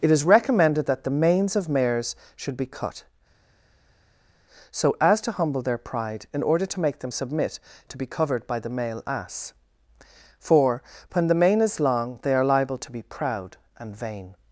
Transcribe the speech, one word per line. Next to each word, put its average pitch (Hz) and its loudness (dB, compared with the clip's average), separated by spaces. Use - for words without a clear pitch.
It 156 4
is 151 6
recommended 170 4
that 131 -2
the 131 -2
manes 175 2
of 185 0
mares 123 0
should 131 -8
be 131 -4
cut, - -10
so - 0
as 190 4
to 233 -6
humble 147 -2
their 123 -2
pride, 110 -8
in 143 -4
order 170 2
to 185 -8
make 151 -2
them 123 -8
submit 135 -4
to - -14
be 131 -4
covered 139 -2
by 120 -4
the 117 -8
male 120 -4
ass; - -8
for 135 4
when 170 2
the 170 4
mane 180 4
is 214 0
long, 123 0
they 135 0
are 131 4
liable 135 2
to - -14
be 117 -8
proud 107 -6
and 110 -12
vain. 104 -10